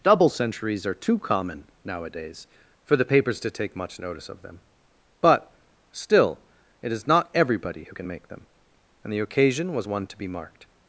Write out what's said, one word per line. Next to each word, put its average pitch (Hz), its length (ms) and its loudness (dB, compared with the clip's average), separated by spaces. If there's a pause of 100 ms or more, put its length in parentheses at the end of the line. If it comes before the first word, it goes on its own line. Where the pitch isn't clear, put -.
Double 185 260 6
centuries 107 560 -4
are 98 80 0
too 226 260 0
common, 90 500 -4 (140)
nowadays, 82 640 -10 (360)
for 147 120 2
the 127 100 2
papers 135 340 2
to 113 120 -6
take - 240 -8
much 90 240 -10
notice 90 300 -10
of 98 120 -16
them; 90 200 -18 (600)
but, 156 300 4 (400)
still, 139 480 2 (420)
it 117 100 -6
is 110 140 -6
not 165 280 2
everybody 98 500 0
who - 120 -18
can 87 160 -12
make 87 220 -12
them, - 180 -16 (560)
and 107 100 -8
the 104 60 -4
occasion 135 540 0
was 107 160 -4
one 101 200 -6
to - 100 -18
be 101 100 -10
marked. 87 400 -12 (220)